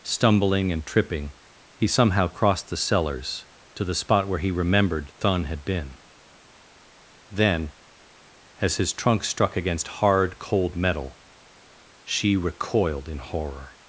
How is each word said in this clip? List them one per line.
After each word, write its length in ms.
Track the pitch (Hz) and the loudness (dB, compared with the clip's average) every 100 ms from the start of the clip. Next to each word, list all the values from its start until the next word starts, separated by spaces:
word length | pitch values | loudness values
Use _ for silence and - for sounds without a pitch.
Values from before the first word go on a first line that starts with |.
Stumbling 680 | - - 117 104 98 95 95 | -6 2 4 4 4 2 0
and 140 | 82 | -2
tripping, 480 | - 113 - 80 71 - - - - | 0 0 0 -4 -8 -12 -20 -20 -20
he 120 | - 104 | -2 0
somehow 400 | - 113 95 87 | 4 4 4 0
crossed 420 | - 104 92 - | 2 0 0 -6
the 80 | - | -6
cellars 680 | - 101 78 65 69 - - - - | 0 0 0 -4 -8 -12 -16 -20 -20
to 100 | - | -8
the 100 | 92 | -4
spot 340 | 85 - 104 98 | -4 2 0 2
where 100 | 92 | -2
he 120 | 95 | -2
remembered 600 | 87 87 101 98 80 71 - | 0 2 2 2 0 -6 -2
Thun 260 | 104 92 76 | 0 0 -2
had 180 | 76 | -6
been. 340 | 85 92 69 67 - - - - - - - - - - - - - | -4 -4 -6 -14 -20 -20 -20 -20 -20 -20 -20 -20 -20 -20 -20 -20 -10
Then, 420 | 98 107 85 76 - - - - - - - - - | 2 2 2 -4 -10 -20 -20 -20 -20 -20 -20 -20 -2
as 160 | 95 - | -2 0
his 160 | 92 | -2
trunk 320 | - 127 110 | 0 0 0
struck 320 | - - 98 98 | -2 0 0 0
against 320 | 90 85 - | -2 -2 -6
hard 500 | - 104 95 92 - | 2 4 4 2 -4
cold 380 | - 101 90 87 | -2 0 0 0
metal, 420 | 90 78 67 - - - - - - - - - | 0 0 -6 -12 -20 -20 -20 -20 -20 -20 -20 -20
she 320 | - - 104 98 | -8 -2 2 2
recoiled 720 | 85 - - 117 87 71 71 | 0 -4 -2 2 2 -2 -8
in 100 | 73 | -10
horror. 580 | - 85 76 67 67 - | -6 -6 -6 -8 -16 -18